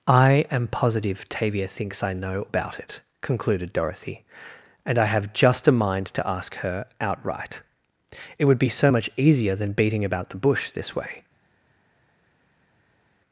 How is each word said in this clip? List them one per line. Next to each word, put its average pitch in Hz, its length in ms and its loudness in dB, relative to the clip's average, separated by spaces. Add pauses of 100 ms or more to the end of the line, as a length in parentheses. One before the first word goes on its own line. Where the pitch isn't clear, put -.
"I 135 420 6
am 123 180 -2
positive 107 600 -2
Tavia 104 380 -4
thinks - 360 -8
I 98 100 -2
know 95 340 -6
about - 340 -6
it," - 220 -18 (200)
concluded 98 500 -2
Dorothy, 87 520 -6 (640)
"and 120 120 0
I 110 80 4
have 104 280 -2
just - 340 4
a 139 40 6
mind 98 360 0
to - 200 -4
ask 92 280 -8
her 95 300 -6 (140)
outright. - 640 -6 (760)
It 147 80 2
would 135 120 6
be 127 100 2
so 139 240 4
much 117 260 2
easier 131 400 4
than 101 160 -2
beating 107 320 2
about 92 260 -4
the - 80 -12
bush 135 320 0
this - 240 -10
way." - 300 -8 (2000)